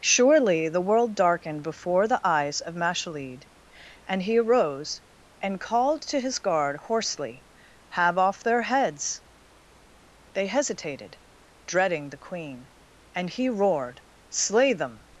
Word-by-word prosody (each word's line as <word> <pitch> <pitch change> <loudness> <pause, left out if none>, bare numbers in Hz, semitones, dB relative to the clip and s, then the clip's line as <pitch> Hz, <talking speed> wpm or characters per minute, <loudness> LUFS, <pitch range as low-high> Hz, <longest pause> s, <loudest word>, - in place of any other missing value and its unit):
Surely 245 - +6
the 180 +3 -1
world 220 +4 +2
darkened 175 -6 +1
before 175 +6 0
the 250 - +1
eyes 145 -2 +1
of 165 - -10
Mashalleed, 170 -7 -4 0.6
and 190 0 -2
he 225 +4 +2
arose 160 - +1 0.4
and 195 -2 -5
called 265 +7 +1
to 290 -2 -2
his 260 -1 -3
guard 150 -6 0
hoarsely, 225 +6 -4 0.5
'Have 175 0 +2
off 190 +1 +2
their 235 0 +2
heads!' 230 - -1 1.1
They 195 0 -1
hesitated, 275 +6 -4 0.5
dreading 170 -5 0
the 145 - -15
Queen, 140 -6 -12 0.5
and 180 0 -4
he 255 +9 -2
roared, 190 - -1 0.3
'Slay 245 +6 +3
them!' 115 - -8
185 Hz, 125 wpm, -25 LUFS, 155-230 Hz, 1.1 s, Surely